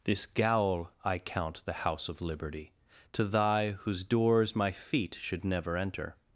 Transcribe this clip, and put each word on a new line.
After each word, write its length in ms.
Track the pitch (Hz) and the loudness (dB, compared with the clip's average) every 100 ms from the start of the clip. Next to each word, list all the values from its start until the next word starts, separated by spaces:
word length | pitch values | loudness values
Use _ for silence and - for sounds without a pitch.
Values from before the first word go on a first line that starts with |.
This 220 | - 101 | 0 0
Gaol 640 | - - 110 113 101 87 85 _ | 0 0 2 4 2 0 -4 _
I 160 | 98 90 | -4 -4
count 440 | - - 82 - | -4 -4 -4 -4
the 80 | - | -8
house 360 | 82 87 80 - | -2 -2 -2 -6
of 120 | 82 | -6
Liberty 500 | 85 78 78 78 76 _ _ - - | -6 -4 -6 -8 -12 _ _ -20 -8
To 120 | - | -2
thy 460 | 104 107 107 107 107 | 2 4 4 2 0
whose 320 | 101 - 92 | -2 -4 -4
doors 520 | 95 117 113 113 110 | 0 2 6 6 4
my 160 | 107 101 | 2 0
feet 440 | 92 - 147 90 - | -2 -4 -2 -2 -8
should 260 | - 90 | -6 -4
never 320 | 95 92 82 87 | 0 -2 0 -2
enter. 380 | 98 - 78 - _ | -2 -4 -10 -12 _